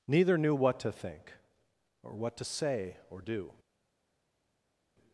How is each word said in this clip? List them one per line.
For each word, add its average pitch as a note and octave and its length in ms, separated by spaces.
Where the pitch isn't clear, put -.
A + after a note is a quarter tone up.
Neither F3 300
knew D3+ 180
what B2+ 260
to A2 100
think, - 420
or A#2 120
what A2+ 220
to - 60
say A#2 540
or F#2+ 120
do. G2 340